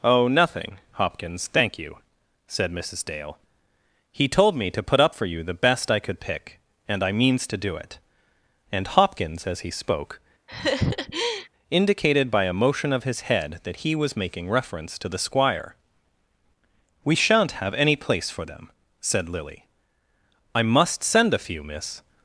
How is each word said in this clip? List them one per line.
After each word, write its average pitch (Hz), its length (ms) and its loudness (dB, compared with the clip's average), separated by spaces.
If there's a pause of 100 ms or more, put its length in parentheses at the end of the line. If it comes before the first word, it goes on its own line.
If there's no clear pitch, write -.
"Oh, 123 240 6
nothing, 143 520 0 (140)
Hopkins, 87 540 -4
thank 123 300 0
you," 73 220 -12 (480)
said 90 240 -2
Missus 87 320 -6
Dale. 73 340 -10 (760)
"He 139 160 2
told 196 280 4
me 101 160 -2
to - 100 -4
put 131 180 2
up 151 160 4
for 110 120 -4
you 82 180 -4
the 87 100 -6
best 123 380 2
I 104 80 4
could - 220 -6
pick, - 400 -10 (260)
and 98 160 -2
I 95 80 0
means 127 360 2
to 104 100 -4
do 95 180 -4
it;" - 240 -14 (720)
and 95 160 -2
Hopkins, 82 580 2
as 90 160 -6
he 85 100 -8
spoke, - 500 -6 (1500)
indicated 160 600 2
by 104 140 4
a 90 100 2
motion 135 380 2
of 131 120 -2
his 131 180 -4
head 82 420 0
that 90 140 -8
he 156 180 -2
was 151 200 -2
making 90 340 -4
reference 110 480 -2
to - 100 -8
the - 100 -4
squire. 135 580 0 (1300)
"We 160 100 4
shan't - 460 2
have 95 120 -2
any 143 220 4
place - 340 -2
for - 140 -8
them," 76 280 -14 (280)
said 87 300 -2
Lily. 80 340 -8 (880)
"I 113 100 4
must 127 380 2
send 226 300 4
a 110 60 2
few, 78 260 -8
miss 73 380 -10 (220)